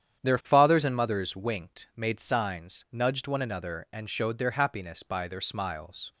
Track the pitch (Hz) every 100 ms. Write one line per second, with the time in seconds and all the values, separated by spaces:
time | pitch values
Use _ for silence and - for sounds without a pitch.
0 | _ _ 131 127 - 143 147 165 139 123
1 | 117 101 92 95 110 104 87 - - -
2 | 110 110 - 123 104 87 87 - - 117
3 | 123 135 139 139 123 95 87 82 - 110
4 | 110 - 113 113 127 135 143 101 90 80
5 | - 92 90 92 - 104 95 80 82 -
6 | - _